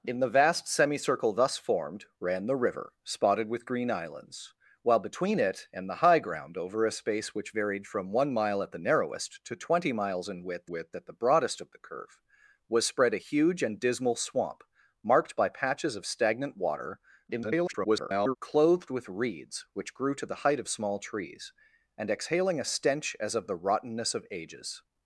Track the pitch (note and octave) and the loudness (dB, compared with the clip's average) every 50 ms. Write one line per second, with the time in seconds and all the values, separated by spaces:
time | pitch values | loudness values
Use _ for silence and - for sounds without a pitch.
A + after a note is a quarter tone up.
0 | - A#2+ B2 B2 C3 A#2+ G2+ C3+ C#3+ D#3+ F3 - - - - - D3+ D3 D3 B2 | -4 -4 0 0 0 4 6 6 6 6 4 2 -4 -2 4 4 4 4 4 0
1 | - - C3 - - A2+ G2 G#2+ B2+ C#3 - - - - A2 F2 D2+ D2 F2 G#2+ | 0 0 0 2 2 0 4 4 2 2 2 -4 0 0 0 0 0 -4 -8 -12
2 | - _ _ _ - F2+ F#2 F#2+ G2 A#2 C#3 C3 B2 F#2+ D2 C2 - - _ _ | -14 _ _ _ -2 -2 -2 0 0 -2 0 2 0 0 0 -2 -12 -12 _ _
3 | _ - - - A2+ G2+ G2+ G#2 A2+ G#2+ A#2 A#2 - - B2+ B2 B2 A#2+ A2 F2 | _ -10 -2 2 4 4 4 4 0 -2 -4 -6 -4 -4 -2 -2 0 -2 -2 -2
4 | E2 D#2+ D2 - - - - - - - _ _ _ _ _ _ _ A#2 A#2 G#2+ | -4 -8 -10 -14 -14 -16 -16 -18 -18 -18 _ _ _ _ _ _ _ 4 4 4
5 | F#2+ G#2+ - - F3+ G3 A3 E3+ G#2+ F#2+ F#2+ - - _ - F#2 F#2+ F#2+ F2+ - | 4 -2 -4 -2 0 0 2 2 2 2 0 -4 -14 _ -10 -10 -8 -6 -2 4
6 | D#3+ F3 F3 D#3 - - E2 D#2 C#2 D#2+ E2+ F#2 E2+ F#2 G2+ A2 A2+ A2 G#2 - | 6 6 6 6 4 -2 -6 -6 -8 -8 -8 -6 -6 -4 0 0 0 0 0 -2
7 | _ A#2 G#2+ G#2+ G#2 - - G#2+ G2 - - G#2+ G#2 G#2 G2 G2 G2 - - G#2 | _ -2 -2 -2 -4 -6 -8 -8 -8 -4 -4 -2 -2 0 -2 -4 -6 -6 -6 -6
8 | F#2 F#2 G2+ A#2+ C#3+ D3 B2+ A2 G#2+ G#2 G2+ G2 F#2 - - - E2+ A#2+ D#3 C#3 | -4 0 0 0 2 2 0 0 0 0 0 -2 -2 -4 -8 -6 0 2 2 2
9 | F#2+ D2 - - - - - - _ - B2+ - - - E3 F3 F3 D#3 A#2+ G#2+ | 2 -2 -4 -8 -8 -10 -12 -18 _ -12 -12 -12 0 0 0 2 2 0 -2 0
10 | G2+ G2 F#2+ F2+ F2 G2+ F#2+ F2 F2+ F2+ F2 F2 _ - F2 E2 D#2+ _ - F2+ | -2 -2 -2 -4 -4 -6 -10 -8 -6 -8 -8 -8 _ -8 -8 -8 -8 _ -12 -12
11 | _ - E2 _ A#2 B2 D3 E3 C3 - - - F#2 _ _ - - - D#2 - | _ -12 -8 _ 2 4 4 4 4 0 -4 -8 -12 _ _ -20 -16 -14 -12 -14
12 | - _ - _ _ _ _ _ _ _ _ _ _ _ A2+ A#2 A2+ - - - | -14 _ -20 _ _ _ _ _ _ _ _ _ _ _ 2 2 2 2 4 4
13 | B2+ A#2+ G#2+ A#2 - - D3 D3 D3+ E3+ F#3 F3 C#3+ A2 G#2+ G#2 - B2 B2 A#2+ | 4 4 4 -2 -4 -2 2 4 4 4 4 2 -2 -2 -2 0 0 0 0 2
14 | C3 B2 A#2 - - - - B2+ G2+ D2 - _ - _ _ _ _ _ _ _ | 0 0 0 0 -6 -4 -2 -2 -2 -2 -4 _ -18 _ _ _ _ _ _ _
15 | - G#2 B2 D#3 E3+ - - - G#2 F2+ - - C#3 C3 C#3 - - D#3 A2+ G2 | 2 4 4 4 4 2 0 2 2 2 2 -2 -2 -2 -2 -2 -2 -4 -4 -4
16 | - - - - A#2 G#2+ A2+ B2 C#3 C#3+ - G2 F#2 E2 D2+ C2 B1 D2 G2 _ | -8 -8 -2 2 2 2 2 0 -4 -8 -6 -2 -2 -2 -2 -2 -6 -10 -12 _
17 | _ _ - _ _ - A#2 A#2 - G#2+ D3 E3+ F3 F3+ - - F#2+ G#2 A2 - | _ _ -20 _ _ -8 -8 -6 -2 -2 0 0 0 -2 -2 -2 2 2 2 2
18 | - - G2 G2+ G2+ C3 C3 _ - - - D3 D3+ E3 F3 F3+ F3+ - C3 B2 | 0 -2 0 0 0 0 -2 _ -8 0 4 4 6 6 4 2 0 -6 -6 -6
19 | A#2 - F#2 G2 B2+ A#2+ F#2 D2 B1 A1 - - - _ _ G2 - - _ - | -6 -6 -6 -4 -4 -4 -4 -8 -12 _ -12 -12 -12 _ _ -10 -10 -10 _ -4
20 | B2+ C#3 C#3 - - G2+ F#2+ - - C#3+ D3 B2+ G#2 - - - G#2+ G2+ G2+ G2+ | -4 -4 -4 -4 -6 -8 -8 0 0 0 0 0 -2 -6 -6 -4 -2 -2 -2 -4
21 | - - - G#2+ F2 D2 - - - - _ _ _ _ _ _ _ _ _ - | -6 -8 -6 -6 -6 -8 -12 -16 -18 -18 _ _ _ _ _ _ _ _ _ -8
22 | G#2+ G2+ G#2 - - - D#3+ F3 F#3 F#3+ F3 C#3 A#2 - - - - D3 C#3 D3+ | -4 -2 -2 -4 -2 -2 0 0 2 0 0 -2 -4 -4 -6 0 0 0 0 0
23 | - - - - G#2+ G#2+ A2 A2+ F2+ - F#2+ E2 E2+ G2 G#2 - - A#2+ A2+ A2+ | -4 -8 -6 -6 -6 -2 -2 -4 -2 -2 -6 -2 2 0 0 0 0 -6 -6 -4
24 | A2+ - - A2+ F2+ - G#2 F2 E2 D#2 D2+ B1 - - - - _ _ _ _ | -4 -2 -4 -4 -6 -8 -10 -10 -10 -12 -16 -14 -12 -12 -14 -14 _ _ _ _
25 | _ | _